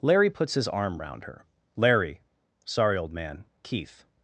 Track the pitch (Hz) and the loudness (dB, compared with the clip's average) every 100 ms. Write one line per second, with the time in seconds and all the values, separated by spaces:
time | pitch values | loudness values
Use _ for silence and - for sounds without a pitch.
0 | 139 190 202 - 156 143 113 98 101 82 | 6 6 4 2 -2 0 -2 -2 -2 -4
1 | 76 60 - - _ _ _ - 117 117 | -10 -12 -14 -18 _ _ _ 2 4 4
2 | 85 - _ _ _ _ - - 107 95 | 0 -10 _ _ _ _ -6 0 2 0
3 | 82 82 80 76 - _ - 113 73 - | -4 -8 -8 -12 -18 _ -8 -8 -8 -18
4 | _ _ | _ _